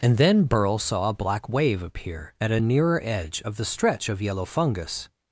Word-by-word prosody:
And 120 -1 +4
then 190 +7 +6
Burl 110 -5 +2
saw 105 -1 0
a - - -1
black 105 +1 -4
wave 125 -7 +1
appear 85 -2 -11
at 110 0 0
a 110 - +2
nearer 145 +9 +2
edge 100 -8 -4
of 105 -1 -8
the 115 - -4
stretch 230 - 0
of 105 -2 -4
yellow 95 -3 -3
fungus. 105 - -3
110 Hz, 205 wpm, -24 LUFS, 100-130 Hz, -, then